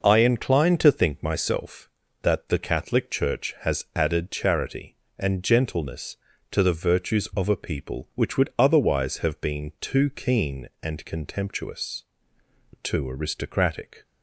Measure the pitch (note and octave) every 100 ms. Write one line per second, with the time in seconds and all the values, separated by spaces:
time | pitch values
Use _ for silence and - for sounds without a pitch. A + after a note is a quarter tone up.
0 | G2+ A2 A#2+ A#2+ - C3 E3+ E3+ D3+ -
1 | E2 C#2+ D#2+ D#2 - - - - - _
2 | _ _ - D#2+ _ - - D#2+ - B2
3 | - - C#2+ C2 - - E2 D2+ - E2+
4 | D#2 E2+ F2 - G2 E2 C2+ - - _
5 | _ - G2 F#2+ - A#2 C3 F2 C#2+ B1
6 | - - _ _ _ - F#2 E2 F2 F2+
7 | - G#2+ - - F#2+ G#2 - C#2+ - A#1+
8 | - - A2+ - C3 - C3+ D3+ F#2+ C#2+
9 | C2+ - E2 - D#2 D2 D2+ _ - C3+
10 | C#3+ - - B2 D2+ C2+ B1 _ E2 D#2
11 | - E2 D#2 - G2 - - - - -
12 | _ _ _ _ _ _ _ - - E2+
13 | C2 C2 D#2 - - - F2+ - - -
14 | _ _